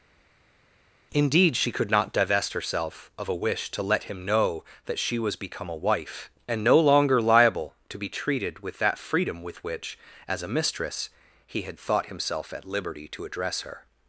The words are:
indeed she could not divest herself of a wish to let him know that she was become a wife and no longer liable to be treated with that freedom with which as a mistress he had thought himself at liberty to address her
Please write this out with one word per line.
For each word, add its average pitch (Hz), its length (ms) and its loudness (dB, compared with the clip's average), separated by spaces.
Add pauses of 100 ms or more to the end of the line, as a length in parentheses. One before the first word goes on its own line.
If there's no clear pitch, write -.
(1120)
indeed 147 440 4
she - 160 0
could 104 180 -2
not 104 220 4
divest 101 420 2
herself 82 640 -4
of 101 100 -6
a 95 60 0
wish 95 380 -2
to 104 100 -4
let 101 220 0
him 92 200 -10
know 98 400 0 (220)
that - 120 -4
she - 200 -2
was 107 160 0
become 92 340 -8
a 82 80 -6
wife 87 540 -2 (160)
and 113 160 -2
no 123 160 8
longer 143 420 6
liable 113 540 4 (140)
to 101 100 -12
be 98 100 -8
treated 107 520 -4
with 95 180 -8
that 104 200 2
freedom 117 440 -2
with 87 220 -10
which - 340 -6 (300)
as 90 140 -2
a 87 60 -6
mistress 110 640 -4 (360)
he 107 160 -4
had 90 180 -10
thought 107 260 0
himself 82 480 -6
at 67 100 -10
liberty 87 440 -4
to - 160 -10
address 90 380 -4
her - 220 -14 (240)